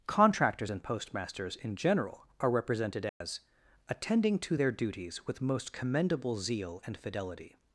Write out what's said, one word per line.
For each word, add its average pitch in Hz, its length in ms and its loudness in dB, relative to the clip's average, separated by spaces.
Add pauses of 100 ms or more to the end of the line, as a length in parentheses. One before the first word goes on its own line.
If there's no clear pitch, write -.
Contractors 156 640 4
and 98 120 -4
postmasters 98 720 -6
in 107 200 -6
general 160 500 0 (140)
are 131 100 4
represented 113 560 0
as - 340 -8 (480)
attending 214 500 2
to - 180 0
their 135 140 4
duties 98 560 -4
with - 140 -4
most 131 320 -2
commendable 131 640 0
zeal 95 500 -4
and 110 120 -6
fidelity. 92 580 -8 (180)